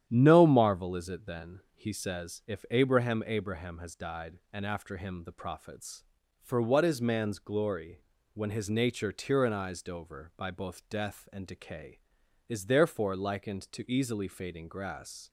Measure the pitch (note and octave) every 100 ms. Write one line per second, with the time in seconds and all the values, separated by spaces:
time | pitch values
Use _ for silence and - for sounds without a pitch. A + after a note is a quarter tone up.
0 | _ A#2+ C#3+ E3+ E3 C3 A2 F#2 F2+ F2+
1 | F2 F2 G2 E2+ E2 F#2 _ _ A2 F#2+
2 | G2+ F2+ F2 - - G2+ - A#2+ C3 B2+
3 | A#2+ A2+ G#2+ A2 F#2+ E2+ F2+ E2+ E2+ -
4 | E2+ E2 E2 F2+ _ G#2 G2+ G#2 - F#2+
5 | F#2+ F2+ E2+ - F2+ D#2+ - B1+ - -
6 | _ _ _ _ - B2 A2+ C#3 E3+ C3+
7 | A#2 A2+ G#2+ G2+ - G#2 G#2 F2+ E2 F2
8 | _ _ _ G#2 G#2+ A2 G2+ A2 A#2+ -
9 | G#2 - - C#3 B2 G#2 F#2+ F2+ - F2
10 | E2 D2 D#2+ - F#2+ F2+ F#2 - _ G#2
11 | G#2 - - G2 F#2 F2+ - E2 D2+ -
12 | _ _ _ _ _ A2+ F#2+ C3 E3+ -
13 | G2+ F#2+ G2+ G2+ A2+ G2 - - A2+ B2+
14 | B2+ G#2+ F#2+ - F#2 E2 D#2+ F#2+ G2 C#2+
15 | - - -